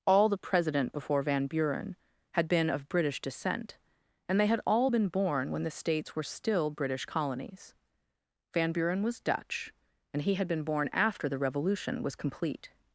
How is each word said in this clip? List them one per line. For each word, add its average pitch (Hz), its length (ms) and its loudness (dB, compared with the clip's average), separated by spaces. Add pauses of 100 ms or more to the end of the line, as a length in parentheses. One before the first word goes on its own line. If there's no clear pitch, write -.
All 202 220 6
the 202 80 2
president 156 540 2
before 143 300 0
Van 139 260 0
Buren 156 480 -2 (380)
had 170 160 2
been 165 220 4
of 143 180 -4
British 156 320 0
descent, - 580 -6 (500)
and 196 100 2
they 208 80 4
had 214 180 2
all 240 260 2
been 226 200 2
born 156 420 0
when 156 120 -2
the 160 80 -2
States - 440 -2
were 156 80 -2
still 165 480 0
British 135 360 -4
colonies. 143 680 -4 (800)
Van 165 200 2
Buren 170 300 0
was 233 180 -2
Dutch, - 520 -4 (400)
and 147 100 -2
he 190 120 2
had 185 140 0
been 160 160 0
born 151 280 0
after 202 360 0
the 135 100 -2
Revolution 143 640 -2
was - 140 -4
complete. - 540 -4 (240)